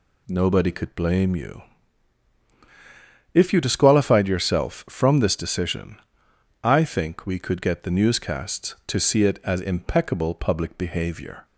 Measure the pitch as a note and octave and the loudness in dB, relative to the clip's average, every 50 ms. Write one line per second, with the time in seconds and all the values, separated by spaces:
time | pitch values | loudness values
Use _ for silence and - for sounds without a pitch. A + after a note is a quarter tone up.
0 | _ _ _ _ _ - F2+ F2+ F#2 F#2+ F#2+ F#2+ F2 F2+ E2+ - E2+ - _ - | _ _ _ _ _ -4 -2 2 2 4 4 4 2 2 -2 -4 -10 -8 _ -4
1 | E2+ E2+ F2+ F#2+ F#2+ F#2 F#2 E2 B1 G1+ - - - _ _ _ _ _ _ _ | -2 0 2 2 2 0 0 -4 -6 -10 -14 -18 -20 _ _ _ _ _ _ _
2 | _ _ _ _ _ _ _ _ _ _ _ _ _ _ - - - - - - | _ _ _ _ _ _ _ _ _ _ _ _ _ _ -20 -20 -20 -20 -20 -20
3 | - _ _ _ _ _ _ E3 F3+ - - F3+ C3+ B2 - - D3 C3+ C#3+ D3 | -20 _ _ _ _ _ _ 2 4 4 2 0 0 0 0 6 6 6 6 6
4 | C3+ - A#2+ G#2 G2+ F#2+ F#2+ F2 - - F#2 D#2+ C2 A1+ - - - - - - | 4 4 4 4 4 2 0 -2 0 0 0 0 -2 -4 -8 -14 -20 -20 -4 2
5 | C3 C3 D3 C#3+ A#2 F#2+ - - E2+ - - - F2 D#2+ - G#1 G1+ G1+ - - | 2 4 4 4 2 0 0 -4 -6 -6 -4 -4 -4 -4 -6 -8 -12 -16 -20 -20
6 | _ _ _ _ _ _ _ _ _ _ _ _ - A2+ C3+ D#3 D#3+ - - G2+ | _ _ _ _ _ _ _ _ _ _ _ _ 0 2 2 2 2 0 -2 -4
7 | E2 D#2+ E2+ - - F#2+ F#2 F2+ - - F#2 E2+ - F#2+ F2 - - F#2+ F2 F#2+ | -4 -4 -6 -10 -6 -6 -6 -6 -2 -4 -4 -2 0 -4 -4 -2 -4 -2 2 4
8 | G#2 A2+ A#2+ - - - D#2 C2+ C2+ - - - - - - _ _ - - G2 | 4 4 2 0 -4 -6 -6 -6 -6 -8 -10 -10 -10 -14 -14 _ _ -6 -4 -2
9 | - - - A2 G#2 G2+ F#2+ - - - F#2 F#2 - F#2+ F#2 F2 - - - E3 | -2 0 2 2 2 2 0 -2 -4 -4 -4 -4 -2 -4 -6 -4 -4 0 0 0
10 | E3 - - E2+ E2 D#2+ E2+ _ - - F2 D#2 E2 D#2+ _ - F#2 E2 - F2+ | 0 0 -4 -4 -2 -4 -4 _ -2 -2 -2 -2 -4 -6 _ -8 -8 -6 -4 -4
11 | E2+ E2+ E2 D#2 - - - - _ _ _ | -4 -4 -6 -8 -12 -14 -16 -18 _ _ _